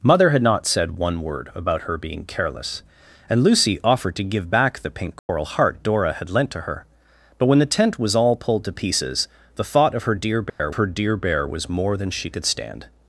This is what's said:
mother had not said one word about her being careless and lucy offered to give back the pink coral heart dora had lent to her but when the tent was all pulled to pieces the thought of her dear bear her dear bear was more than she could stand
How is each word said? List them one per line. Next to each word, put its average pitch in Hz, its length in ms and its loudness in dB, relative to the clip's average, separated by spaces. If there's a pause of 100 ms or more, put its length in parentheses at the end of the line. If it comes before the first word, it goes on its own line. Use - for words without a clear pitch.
mother 175 280 6
had 139 100 4
not 113 240 4
said 85 320 0
one 87 240 -2
word 76 320 -8
about 85 300 -2
her 82 140 -4
being 80 280 -10
careless - 580 -6 (460)
and 120 160 4
lucy 185 360 4
offered 110 320 2
to 101 120 -4
give 98 240 -4
back 120 300 2
the - 120 -8
pink - 240 -8
coral 78 300 -4
heart - 380 0
dora 104 280 2
had 82 180 -8
lent 131 220 0
to 85 100 -10
her 78 240 -10 (520)
but 127 80 2
when 139 140 6
the 147 60 6
tent 214 320 2
was 107 160 0
all 117 220 4
pulled 110 300 -2
to 98 80 -4
pieces 67 560 -4 (260)
the 110 80 -4
thought 147 320 2
of 117 80 -4
her 110 120 0
dear 110 280 -2
bear 76 340 -6
her 107 120 2
dear 104 300 -2
bear 80 320 0
was 78 240 -8
more 95 260 -2
than 95 140 -4
she - 180 -8
could 92 160 -8
stand - 400 -6 (240)